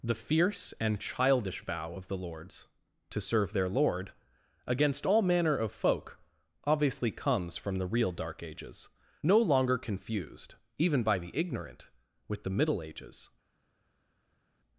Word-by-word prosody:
The 115 Hz, 0 st, 0 dB
fierce 160 Hz, -, +2 dB
and 110 Hz, -2 st, -1 dB
childish 125 Hz, -3 st, +1 dB
vow 85 Hz, -1 st, -5 dB
of 95 Hz, 0 st, -10 dB
the 95 Hz, -, -3 dB
lords 85 Hz, 0 st, -8 dB, 0.4 s
to 105 Hz, -, -2 dB
serve 100 Hz, 0 st, +2 dB
their 95 Hz, -3 st, +1 dB
lord 95 Hz, -5 st, +1 dB, 0.5 s
"against 140 Hz, +3 st, +2 dB
all 215 Hz, +3 st, +5 dB
manner 175 Hz, -5 st, +3 dB
of 110 Hz, -4 st, -2 dB
folk" -, -, -1 dB, 0.4 s
obviously 145 Hz, -6 st, +2 dB
comes 95 Hz, -13 st, -1 dB
from 100 Hz, -2 st, -3 dB
the 95 Hz, -1 st, -1 dB
real 115 Hz, -2 st, +1 dB
Dark 80 Hz, -1 st, -7 dB
Ages; 80 Hz, -2 st, -8 dB, 0.3 s
no 195 Hz, +8 st, +7 dB
longer 130 Hz, -, +4 dB
confused, 100 Hz, -, -6 dB, 0.2 s
even 150 Hz, -6 st, +3 dB
by 110 Hz, -2 st, +3 dB
the 85 Hz, -1 st, -8 dB
ignorant, 170 Hz, +3 st, -4 dB, 0.4 s
with 105 Hz, 0 st, -4 dB
the 95 Hz, -, -3 dB
Middle 140 Hz, -, +1 dB
Ages. 80 Hz, 0 st, -8 dB
110 Hz, 140 wpm, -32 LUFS, 95-145 Hz, 0.5 s, no